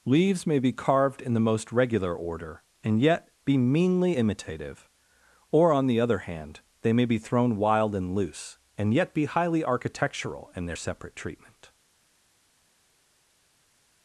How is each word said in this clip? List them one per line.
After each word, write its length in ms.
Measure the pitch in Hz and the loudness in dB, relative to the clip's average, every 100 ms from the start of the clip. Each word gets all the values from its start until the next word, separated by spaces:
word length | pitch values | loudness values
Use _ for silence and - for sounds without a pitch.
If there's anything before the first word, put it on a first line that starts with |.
Leaves 420 | 123 143 190 185 175 | 2 2 4 0 0
may 100 | 143 | 0
be 160 | 127 | 0
carved 480 | 123 - 135 135 131 | 0 0 2 2 -2
in 140 | 131 | -2
the 40 | 117 | 2
most 320 | 113 110 - | 2 0 0
regular 440 | 117 127 110 92 | 0 2 0 -2
order, 480 | 85 85 82 82 78 _ _ | -4 -6 -8 -12 -16 _ _
and 160 | 113 110 | 0 2
yet 300 | 147 170 - _ | 4 2 -4 _
be 100 | - | 0
meanly 640 | 139 123 147 180 180 180 | 2 2 2 2 2 0
imitative; 760 | 151 110 95 - 78 71 - _ _ _ _ _ _ _ | 2 0 -2 -8 -12 -12 -14 _ _ _ _ _ _ _
or, 220 | 151 170 | 4 4
on 140 | 143 135 | 4 2
the 120 | 113 | 2
other 200 | 120 95 | 2 0
hand, 420 | - 82 76 82 _ _ | -4 -12 -12 -18 _ _
they 100 | 117 | 0
may 120 | 117 | 2
be 120 | 123 113 | 2 0
thrown 400 | - 123 123 104 | 0 0 2 2
wild 380 | 107 110 107 | 2 2 2
and 180 | 101 90 | -2 -2
loose, 460 | 95 87 - - - _ - | -2 -4 -6 -18 -20 _ -4
and 160 | 107 | 0
yet 220 | 127 180 | 0 0
be 100 | - | -2
highly 400 | 147 170 175 165 | -2 0 0 -2
architectural 880 | 127 123 - - 143 - - 71 - | 0 -2 -4 -4 -4 -4 -10 -12 -12
in 120 | - 87 | -8 -8
their 100 | |
separate 400 | 80 - 85 - | -6 -8 -10 -14
treatment. 560 | - 90 - - _ - _ _ _ _ _ _ _ _ _ _ _ _ _ _ _ _ _ _ _ _ _ _ _ | -12 -12 -14 -20 _ -20 _ _ _ _ _ _ _ _ _ _ _ _ _ _ _ _ _ _ _ _ _ _ _